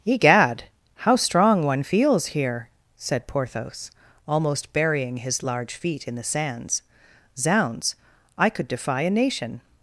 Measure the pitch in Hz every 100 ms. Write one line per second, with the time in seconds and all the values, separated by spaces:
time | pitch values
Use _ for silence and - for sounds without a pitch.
0 | 208 254 151 196 135 120 - _ _ _
1 | - 254 - 175 214 202 147 135 139 190
2 | 294 208 - 151 131 120 117 _ _ _
3 | - 127 - 143 127 117 - - - _
4 | _ _ - 151 151 143 - 151 160 147
5 | 127 123 127 - 139 123 117 - 175 143
6 | - 120 - 151 151 117 - - _ _
7 | _ _ _ - 156 214 143 113 - -
8 | _ _ _ - 196 - 135 123 - 131
9 | 170 208 254 - 117 120 _ _